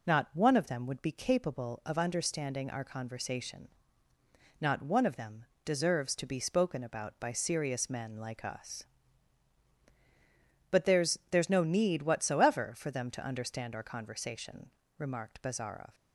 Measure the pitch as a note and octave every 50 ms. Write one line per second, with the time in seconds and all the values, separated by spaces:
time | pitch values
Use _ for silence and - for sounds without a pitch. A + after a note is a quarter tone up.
0 | _ F3+ D#3+ D3+ D3+ _ - D#3 G#3 B3+ C4 A3+ - - B2+ A#2+ B2 B2+ C3+ B2+
1 | - D#3+ - - - - C4 B3 - D#3+ C3 - B2 A#2+ A#2+ - _ D#3+ D3+ D#3+
2 | E3+ F3 F3 F3 D#3 - - D#3+ D3 C#3 C3+ C#3 C3+ C#3 - C#3 C3+ - - C3+
3 | B2+ A#2+ B2 B2 - - B2+ B2 - - - - B2 - _ _ _ _ _ _
4 | _ _ _ _ _ _ _ _ _ _ _ _ D#3 D3 C3+ - - C#3 F#3 B3+
5 | C4 F#3 B2 - A#2 G#2+ G#2+ A2 A2+ _ _ _ _ - D3+ C3 D3+ F3 F3+ D#3
6 | C3+ - - - - B2+ C3+ B2+ - - - F3+ F3+ F3+ - B2+ B2 A2+ - A2
7 | G#2+ G#2 - _ - A#2+ A#2+ - - - E3+ D#3+ D3+ C3+ B2 A#2 - - B2+ A#2
8 | A2+ A2 A2 G#2+ A2 A2+ A2 - - G#2 - - - - - - - _ _ _
9 | _ _ _ _ _ _ _ _ _ _ _ _ _ _ _ _ _ - _ _
10 | _ _ _ _ _ _ _ _ _ _ _ _ _ _ - F#3 - G3 F#3+ F3+
11 | E3+ D#3+ - - _ _ - F3 E3 - G3 F#3 E3+ D#3+ E3+ G#3 A3+ G3+ E3+ D3
12 | C#3+ D#3+ D#3 - - - D3+ D3 A3+ D4+ B3+ C3+ A2 G2 A#2 - - D3 B2+ C3+
13 | B2 B2 - - - C3+ C3 B2 B2 - - C3+ B2 A#2 A2+ A2 A2 - - A#2+
14 | A2 G#2 A2 - - A#2 A#2 - - - - - - - _ _ _ _ _ -
15 | D3+ C#3 B2+ A#2 A2 - _ - - C3 A#2+ - A#2 G#2 G2 - - - _ _
16 | _ _